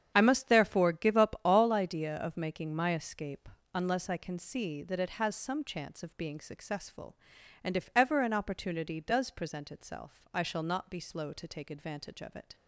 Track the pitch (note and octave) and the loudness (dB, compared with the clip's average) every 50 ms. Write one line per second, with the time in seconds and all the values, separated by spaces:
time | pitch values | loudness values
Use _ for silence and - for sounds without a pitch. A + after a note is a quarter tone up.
0 | _ _ _ G#3 G#3 A#3+ C4 - - - A#3 A3+ G3+ - - G3 F3+ F3 E3+ - | _ _ _ 6 8 8 6 4 4 6 6 6 6 6 4 4 4 4 2 4
1 | - G#3+ G#3+ A3 A3 - - - _ F3+ F#3 G#3+ A3+ A#3 A3+ G#3 F#3+ E3+ - D#3+ | 2 4 6 6 6 6 2 0 _ 6 6 6 6 6 4 0 0 0 -2 -4
2 | D#3 D#3 D3+ - - E3 - F3 E3 D#3 D#3 - D#3+ D#3 D#3 D#3+ E3+ F3 E3+ D#3 | -2 -2 -4 -4 -4 -4 -4 -4 -4 -4 -6 -6 -6 -4 -2 -2 0 0 0 -2
3 | - - - - D#3 C#3+ C#3 _ _ - - _ _ _ - F3+ F3+ F3+ F3+ F#3 | -4 -8 -10 -8 -8 -8 -8 _ _ -20 -20 _ _ _ -4 -2 0 0 0 -2
4 | - - F3+ E3 - - F3+ E3+ - - - B3+ A3+ E3+ D3+ C#3+ C#3+ E3+ F#3 F3+ | -2 -4 -6 -6 -6 -8 -8 -6 -8 -6 -6 -4 -4 -4 -6 -6 -6 -6 -2 -2
5 | F#3 F3+ - - A3+ G#3+ G#3 - - - C4 D4+ C#4+ - - E3 C#3 - - - | -2 -4 -2 -2 -2 -2 -2 -4 -6 -4 -4 -4 -6 -6 -8 -8 -8 -8 -10 -12
6 | - D#3+ _ - E3+ D3+ D3 D3+ - - - - - - G#3 F#3+ - - - - | -14 -14 _ -8 -8 -8 -8 -10 -12 -14 -16 -16 -8 -8 -6 -6 -6 -12 -14 -14
7 | - - - _ _ _ - - - - - _ - F3+ F3+ F3+ - - _ A#3+ | -14 -14 -16 _ _ _ -20 -20 -20 -20 -20 _ -6 -4 -4 -4 -4 2 _ 4
8 | C4 B3+ D4+ C#4+ B3+ A3+ A3 G#3 G3+ - F#3+ - - F#3+ E3+ E3 D#3+ D#3 D#3+ D#3+ | 4 6 4 2 2 2 0 -2 -2 -2 -6 -6 -4 -4 -4 -4 -4 -4 -6 -6
9 | D#3 - A3+ C4 C4 - _ - F3 D3+ - D3 C#3+ - D3+ - - - - - | -2 0 0 0 0 -2 _ -8 -8 -6 -6 -10 -10 -10 -14 -16 -12 -12 -12 -12
10 | - - - - _ _ - F3 E3+ - - E3+ D#3+ E3 F3 F#3 - _ - F3 | -12 -14 -18 -20 _ _ -4 -4 -4 -2 -4 -4 -2 -2 -2 -4 -4 _ -10 -10
11 | - - - E3 D3+ C#3+ D3+ - - D#3+ - D#3 C#3+ - D3+ D3 - D#3+ D3 D3 | -10 -8 -8 -6 -6 -6 -8 -10 -12 -12 -10 -12 -10 -10 -12 -10 -8 -8 -8 -8
12 | - - - - - - _ - - _ - _ _ | -10 -14 -14 -14 -14 -12 _ -14 -16 _ -20 _ _